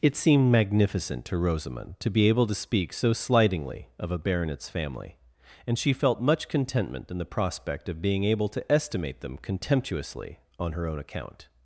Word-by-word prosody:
It 150 -2 +4
seemed 140 -6 +6
magnificent 100 - +2
to 90 - -3
Rosamond 80 -2 -3
to 115 - -1
be 105 0 +5
able 115 +2 +4
to 105 - -2
speak 95 -1 -1
so 115 -2 +2
slightingly 105 - +1
of 90 - -6
a 90 - -1
baronet's 85 -4 -3
family, 70 -6 -7 0.5
and 120 0 0
she 140 +3 +2
felt 130 -2 +1
much 150 +6 +2
contentment 135 - -2
in 90 - -5
the 85 - -4
prospect - - -4
of 80 -2 -6
being 100 0 0
able 105 0 +1
to 105 - -6
estimate 145 - 0
them 65 - -9
contemptuously 100 - -3 0.2
on 85 -2 -4
her 85 0 -4
own 80 -1 -4
account. 70 - -11
100 Hz, 180 wpm, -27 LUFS, 85-120 Hz, 0.5 s, seemed